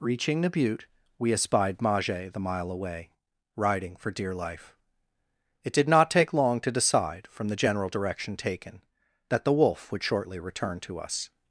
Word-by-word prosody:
Reaching 125 +7 0
the 180 - +2
butte, 130 -11 -1 0.3
we 115 -1 +2
espied 95 -3 +2
Maje 95 -4 -1
the - - -7
mile 90 -1 -4
away, 90 -3 -8 0.4
riding 95 -3 -1
for 110 - -6
dear 95 -1 -5
life. 85 -2 -9 0.9
It - - -6
did 145 0 +4
not 160 0 +8
take 170 -2 +5
long 125 -5 +3
to 130 - -1
decide, 125 -1 +2
from 105 -2 -6
the 105 - -2
general 100 -1 +1
direction 100 +2 -4
taken, 90 -1 -7 0.5
that - - 0
the 140 - +5
wolf 155 +2 +3
would - - -5
shortly 95 -2 -2
return 90 0 -6
to - - -10
us. - - -5
100 Hz, 170 wpm, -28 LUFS, 95-125 Hz, 0.9 s, not